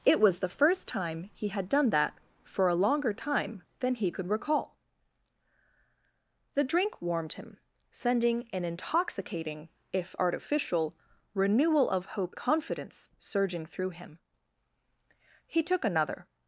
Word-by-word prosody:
It - - +7
was 195 -5 +6
the 185 - -1
first 315 - +4
time 170 0 -3
he 210 - -3
had 195 -2 -4
done 280 -1 +4
that 150 -4 +3 0.3
for 190 -1 +1
a 175 - +3
longer 225 +6 +3
time 220 -6 -2 0.2
than 255 0 +1
he 200 -7 0
could 185 0 -5
recall. 270 +9 0 1.8
The 285 - +3
drink 350 +9 +1
warmed 170 -2 -1
him, - - -13 0.3
sending 235 -1 +2
an 185 -3 -2
intoxicating, 170 - -2 0.2
if 185 -1 -2
artificial, 175 - 0 0.4
renewal 255 +10 +4
of 185 0 -1
hope 185 -4 -4
confidence 310 0 -1
surging 180 -5 0
through 185 +2 -4
him. 170 -2 -14 1.3
He 330 - +2
took 360 -3 +1
another. 160 -7 0
195 Hz, 130 wpm, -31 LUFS, 175-260 Hz, 1.8 s, It